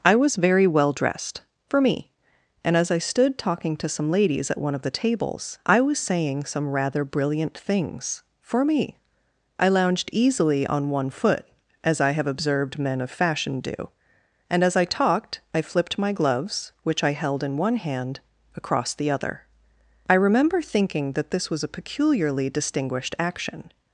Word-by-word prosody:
I 175 +4 +8
was 275 +3 +4
very 185 +1 +5
well 150 -5 +4
dressed, - - -3 0.3
for 280 - +3
me; 265 -3 +2 0.5
and 170 0 +3
as 170 +1 +3
I 175 - +2
stood 255 +10 +2
talking 170 -3 -2
to 160 - -4
some 150 0 -2
ladies 160 -7 +2
at - - -2
one 145 -1 -2
of 140 - -5
the 135 - -3
tables 230 - -3
I 245 - +7
was 290 +2 +1
saying 155 - -1
some 145 0 -3
rather 140 +1 -1
brilliant 145 +2 -2
things, 200 -1 -3 0.2
for 245 +3 0
me; 305 0 +1 0.6
I 185 - +4
lounged 185 -1 +3
easily 175 - +3
on 145 -1 -1
one 140 -2 -1
foot, - - +1 0.4
as 160 -2 +2
I 140 0 +4
have 150 0 -1
observed 140 0 -1
men 135 -2 -2
of 125 - -6
fashion 155 -6 -1
do, - - -8 0.6
and 175 +1 +3
as 180 - +4
I 180 -2 +4
talked, 175 +4 0
I 160 - +2
flipped 175 +5 -1
my 200 0 0
gloves, 150 - -1
which 160 0 -1
I 145 - +4
held 145 -1 -3
in 140 0 -3
one 220 +9 +1
hand, 135 - -5 0.4
across - - -2
the 150 0 -2
other; 140 - -3 0.7
I - - +8
remember 245 - +4
thinking 185 - -1
that 150 +2 -3
this 185 -1 -2
was 160 -2 -2
a 150 - -7
peculiarly 170 - 0
distinguished 135 -3 -3
action. 175 +2 -4
160 Hz, 175 wpm, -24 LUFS, 140-190 Hz, 0.7 s, I